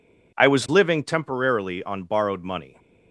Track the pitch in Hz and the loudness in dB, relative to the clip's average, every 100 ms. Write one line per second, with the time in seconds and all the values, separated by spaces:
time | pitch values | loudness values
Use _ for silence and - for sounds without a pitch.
0 | _ _ _ - 135 139 113 175 190 160 | _ _ _ 2 4 4 4 2 4 0
1 | - 165 147 131 131 117 95 90 95 98 | -2 -4 -4 -2 0 0 -2 -8 -8 -8
2 | 87 107 104 98 90 92 69 _ _ _ | -2 0 0 -4 -6 -8 -10 _ _ _
3 | _ | _